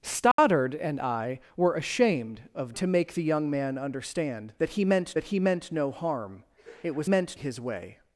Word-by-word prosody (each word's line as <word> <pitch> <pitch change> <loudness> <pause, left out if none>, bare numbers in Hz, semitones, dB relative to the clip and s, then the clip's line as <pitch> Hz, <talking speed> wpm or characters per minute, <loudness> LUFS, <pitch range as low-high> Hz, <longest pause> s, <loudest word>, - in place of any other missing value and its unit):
Stoddard 245 - +5
and 150 -2 -4
I 125 +1 -3 0.2
were 175 0 +3
ashamed 150 - +1
of 130 -4 -6
To 185 - 0
make 175 -2 +2
the 170 - -2
young 155 -1 +1
man 135 -2 -1
understand 135 -4 -5
that 160 - 0
he 205 - 0
meant 190 -4 +2
that 160 - -2
he 200 - -1
meant 185 -3 +1
no 145 -4 -1
harm, 130 - -5 0.4
it 165 -4 -4
was 155 +4 -2
meant 190 -3 +1
his 135 -4 -7
way. 125 0 -8
155 Hz, 185 wpm, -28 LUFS, 130-175 Hz, 0.4 s, Stoddard